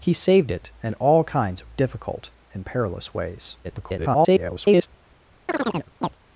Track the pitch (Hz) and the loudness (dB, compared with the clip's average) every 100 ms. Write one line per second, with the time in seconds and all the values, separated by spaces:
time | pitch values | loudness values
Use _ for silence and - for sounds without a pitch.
0 | - 165 - 190 135 90 - - 113 104 | 0 2 4 4 4 -6 -10 -8 -8 0
1 | 135 160 156 147 101 90 - - 131 107 | 4 4 2 -2 -2 -4 -10 -2 -2 -2
2 | - - - _ _ 98 95 127 104 85 | -10 -10 -14 _ _ -14 -6 -4 -4 -6
3 | - - 85 95 - - 90 - - 95 | -8 -6 -8 -6 -8 -8 -12 -12 -8 -4
4 | - 131 165 190 185 185 - 185 - _ | 0 2 4 4 0 -2 4 4 2 _
5 | _ _ _ _ - 330 240 160 - _ | _ _ _ _ -6 -4 -2 -4 -8 _
6 | 120 _ _ | -6 _ _